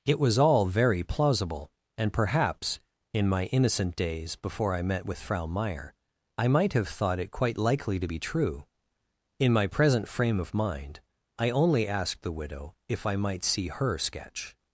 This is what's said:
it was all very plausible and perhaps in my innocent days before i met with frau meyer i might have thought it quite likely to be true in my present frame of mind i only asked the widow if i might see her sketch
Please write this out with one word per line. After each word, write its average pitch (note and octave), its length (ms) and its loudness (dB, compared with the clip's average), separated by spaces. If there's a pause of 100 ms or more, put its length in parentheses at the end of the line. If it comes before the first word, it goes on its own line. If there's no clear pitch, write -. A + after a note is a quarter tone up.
it D3 160 0
was B2 200 4
all C#3 260 6
very F#2+ 380 2
plausible F#2+ 640 0 (260)
and G#2+ 160 0
perhaps A2 680 0 (340)
in G2+ 160 4
my F#2 220 2
innocent A2+ 440 2
days D#2+ 400 -4
before G2 380 -2
i F2 80 -2
met F#2 240 -2
with G#2 140 -6
frau F2 260 -2
meyer F2+ 480 -4 (460)
i A#2 80 2
might D#3+ 260 4
have G#2+ 140 2
thought F2+ 320 0
it F2+ 100 -4
quite A#2+ 260 -2
likely A2 440 0
to F2 80 -2
be E2 120 -4
true E2+ 460 -2 (760)
in B2+ 120 4
my G#2 160 4
present C3 400 2
frame A#2 320 0
of E2 140 -6
mind D2 480 -4 (360)
i A#2 120 0
only C3+ 360 2
asked G2 360 -4
the E2 160 -6
widow D2 380 -10 (120)
if - 180 -4
i G2 120 0
might G2 260 -2
see F#2+ 240 -2
her B2+ 300 -2
sketch - 580 -8 (180)